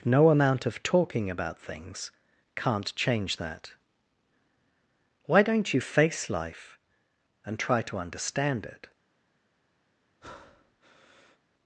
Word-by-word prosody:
No 140 +6 +7
amount 140 -4 +4
of 120 -4 -5
talking 155 - +1
about 90 +1 -6
things - - -11 0.4
can't 100 -1 -2
change 110 -9 -1
that." - - -11 1.5
"Why 190 +7 +7
don't 220 -3 +1
you 135 - +2
face 150 +5 +1
life 80 -1 -8 0.7
and 105 +1 -7
try 125 +1 +1
to 105 - -9
understand 115 - -3
it?" - - -17
130 Hz, 100 wpm, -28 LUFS, 105-150 Hz, 1.5 s, No